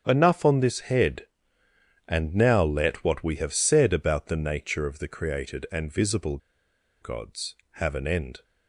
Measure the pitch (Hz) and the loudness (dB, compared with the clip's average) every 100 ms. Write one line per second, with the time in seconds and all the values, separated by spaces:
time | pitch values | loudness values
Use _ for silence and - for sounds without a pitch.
0 | - 131 170 170 151 139 127 - - 127 | 2 4 4 6 2 4 2 -2 -2 2
1 | 82 - - _ _ _ _ _ _ _ | 2 0 -18 _ _ _ _ _ _ _
2 | - 82 78 95 123 110 80 73 80 - | -4 -2 0 2 4 4 2 2 -2 0
3 | 85 76 82 76 76 - - 156 123 85 | -2 0 -2 -4 -4 -2 2 4 4 2
4 | 80 73 - 80 76 73 - - 73 69 | 0 -2 -2 -4 -2 -6 -6 -6 -6 -6
5 | 76 - 80 71 65 67 - 85 78 95 | -12 -6 -6 -6 -8 -10 -8 -6 -4 -2
6 | 104 107 80 71 _ _ _ _ _ _ | -2 -2 -4 -8 _ _ _ _ _ _
7 | - 58 55 - - - _ - 80 71 | -12 -10 -10 -12 -14 -14 _ -6 -6 -4
8 | 71 90 67 - _ _ | -4 -4 -4 -14 _ _